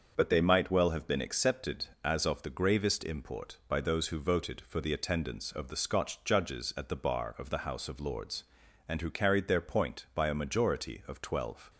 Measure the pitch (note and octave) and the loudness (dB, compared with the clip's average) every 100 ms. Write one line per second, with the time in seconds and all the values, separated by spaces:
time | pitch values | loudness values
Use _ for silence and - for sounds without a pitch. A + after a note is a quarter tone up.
0 | _ - E2 E2+ F2 F#2 - F#2 F2 D#2+ | _ 0 4 6 6 6 6 4 4 2
1 | - C#2 B1 - B2+ B2+ - C#2 - - | -2 -2 0 0 0 0 -6 -6 -10 -6
2 | D#2+ D#2+ E2+ D2 D2 C#2 F#2 G#2+ G2+ - | -2 2 0 0 -6 0 2 4 2 -2
3 | - D#2 - A1+ - - - D2 D2+ E2 | -4 -6 -6 -8 -8 -16 -2 0 2 0
4 | D#2 D#2+ C#2+ F2 - - - E2 D2+ C#2+ | 0 -2 0 0 0 -12 -6 -4 -2 -2
5 | - E2+ C#2+ G#1+ - - C2+ - - G2+ | 0 0 -2 -6 -8 -8 -8 -6 0 0
6 | - - - G#2 E2 B1+ A#1+ - - C#2+ | -2 -6 2 2 2 -6 -6 -6 -6 -2
7 | C#2 B1 A1+ - C2+ D2+ D2 B1 - C2+ | 0 -2 -4 -8 -6 -4 -4 -6 -8 -6
8 | C#2+ A#1 G#1 - - _ - _ - D#2+ | -6 -6 -8 -10 -12 _ -20 _ -6 -4
9 | E2 - G2+ G2+ F#2 F2+ - A2 D2 - | -4 2 4 4 4 2 4 2 2 -2
10 | - - D#2 D2 C#2+ A2 A2+ C2+ - G#1+ | -8 0 2 2 0 2 2 0 -4 -10
11 | - - - D2+ A#1 - - | -10 -10 -4 -2 -2 -8 -18